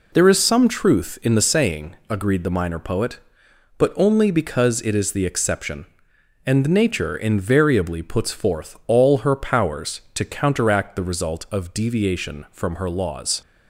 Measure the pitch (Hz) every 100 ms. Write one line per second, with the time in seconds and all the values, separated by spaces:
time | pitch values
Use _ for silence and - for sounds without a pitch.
0 | _ 156 185 190 - 233 247 - 104 85
1 | 80 - - 110 - 160 117 78 78 -
2 | _ 107 101 95 90 90 87 82 - 92
3 | 123 - _ _ _ _ _ _ 147 -
4 | 196 214 214 165 151 - 123 113 110 104
5 | 98 101 90 - - 85 - 73 71 _
6 | _ _ _ _ - 135 139 190 226 -
7 | 78 78 110 104 95 139 151 117 85 82
8 | 80 117 - - 104 80 - - - 117
9 | 131 139 139 135 - 123 92 73 80 -
10 | - - 104 - 143 135 113 101 - -
11 | 90 85 82 82 - 101 87 - 113 117
12 | 98 90 - 73 73 - 95 85 92 87
13 | 87 65 - - _ _